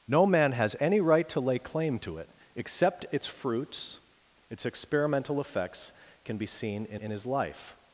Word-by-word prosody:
No 155 +10 +7
man 160 -7 +6
has 110 -3 +1
any 205 +9 +5
right 165 -3 +6
to 160 -1 0
lay 130 -2 +1
claim 160 -6 -2
to 80 - -8
it, 80 - -12 0.3
except - - +1
its - - -1
fruits - - -4 0.5
its - - -7
experimental 145 -1 0
effects 140 - -5 0.3
can 110 - -5
be 110 - -4
seen 105 0 -5
in 105 -1 -10
in 105 +1 -7
his 105 -1 -7
life. 135 +2 -3
140 Hz, 175 wpm, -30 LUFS, 110-155 Hz, 0.5 s, No